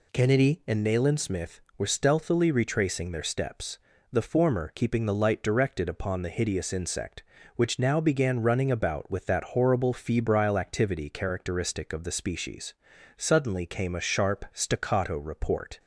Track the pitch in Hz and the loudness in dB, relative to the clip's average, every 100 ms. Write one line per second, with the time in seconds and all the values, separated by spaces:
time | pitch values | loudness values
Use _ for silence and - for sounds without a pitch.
0 | _ - 127 135 135 160 - 107 107 113 | _ 2 4 6 6 4 -2 0 2 4
1 | 139 147 - 92 82 - _ - 101 - | 2 2 -2 -4 -6 -12 _ -4 -2 2
2 | 139 156 - 170 170 127 110 - 95 - | 2 2 2 2 4 2 2 0 0 -2
3 | 87 82 - - 78 - - - _ _ | -6 -6 -6 -4 -6 -8 -14 -14 _ _
4 | _ 120 - 156 170 101 78 - 117 117 | _ -2 0 2 4 2 -4 -4 -2 0
5 | 110 101 107 110 - 113 135 - 85 92 | 0 2 2 2 0 2 0 -2 -4 -4
6 | 101 92 87 - 110 92 - 95 87 - | -4 -4 -4 -2 -2 -2 -2 -6 -4 -6
7 | 53 - _ - - - 117 - 127 151 | -8 -14 _ -20 -14 -2 -2 0 0 2
8 | 160 135 131 123 113 123 135 117 90 76 | 0 2 0 2 2 2 0 0 0 -2
9 | - 92 - 90 - 123 127 127 127 120 | -6 -6 0 -2 0 2 4 4 0 -2
10 | - 117 113 107 104 101 90 - 107 82 | 0 0 4 2 4 0 -2 -2 0 0
11 | 73 - 98 90 - 90 85 - 78 80 | -6 -6 -4 -4 -4 -2 -2 -6 -8 -8
12 | 82 - 101 82 - 52 - - _ - | -6 -4 -4 -6 -8 -10 -14 -14 _ -20
13 | - _ - 160 131 92 85 - 92 87 | -20 _ 2 2 2 -4 -6 -4 -4 -2
14 | - - 98 101 - - - 117 - 104 | -2 0 0 0 -8 -8 -4 -2 0 0
15 | 87 80 76 - - 90 - - | 0 -4 -6 -6 -2 -2 -4 -16